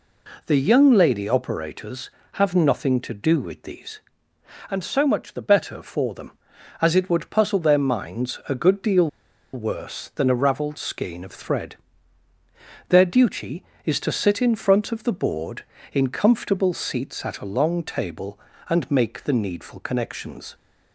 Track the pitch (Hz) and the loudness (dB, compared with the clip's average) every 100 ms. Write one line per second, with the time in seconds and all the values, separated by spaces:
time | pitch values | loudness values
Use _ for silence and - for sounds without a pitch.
0 | _ _ - - - 143 143 247 285 226 | _ _ -20 -20 0 0 4 6 8 6
1 | 160 104 101 123 - 95 78 - - 131 | 4 2 0 0 0 -4 -6 -8 -12 -12
2 | - _ _ - 196 180 151 - 135 127 | -14 _ _ -2 2 4 2 2 0 0
3 | - 104 156 165 90 80 - 69 - - | -2 -4 0 0 -2 -10 -12 -12 -14 -16
4 | _ _ _ _ _ - - 196 - 269 | _ _ _ _ _ -20 -8 -6 -2 0
5 | 294 202 - - 110 202 - 95 - - | 2 0 -2 -10 2 2 2 -14 -8 -4
6 | 127 92 73 _ _ _ - - 165 170 | -4 -4 -14 _ _ _ -20 0 2 2
7 | 180 170 - - 208 190 156 147 135 113 | 2 -2 0 0 2 2 2 4 2 -2
8 | 80 101 127 - - 127 175 196 220 185 | -4 -6 -6 -6 -6 2 2 2 0 2
9 | 165 _ _ _ _ 127 110 87 85 - | 2 _ _ _ _ -6 -4 -4 -8 -14
10 | - - 131 123 135 131 147 151 - - | -12 -2 0 2 0 0 -6 -8 -12 -6
11 | 95 85 92 - - 131 85 - _ _ | -8 -8 -12 -14 -4 -4 -4 -14 _ _
12 | _ _ _ _ _ _ - - _ 180 | _ _ _ _ _ _ -20 -20 _ 6
13 | 185 247 247 - 98 165 _ _ - 143 | 6 4 2 0 -10 -10 _ _ -4 -2
14 | - - 202 208 247 220 - 196 - 226 | -4 0 0 2 0 0 4 2 2 -4
15 | - 180 113 78 82 117 - - - 143 | -4 -2 -2 -2 -6 -8 -14 -20 -6 -2
16 | 131 - 214 226 - 180 190 170 - 127 | -2 2 2 2 0 0 0 -2 -6 -6
17 | 139 - 117 - 101 107 156 175 160 - | -6 -8 -8 -8 -6 -2 0 -2 -4 -6
18 | 95 82 98 - _ - - 170 - 139 | -6 -6 -10 -12 _ -20 -2 0 2 0
19 | 117 - - 123 104 85 - 98 - 123 | 0 -2 -2 0 -2 -6 -12 -12 -4 -4
20 | 117 - 117 113 - - _ _ _ | -4 -8 -12 -12 -16 -20 _ _ _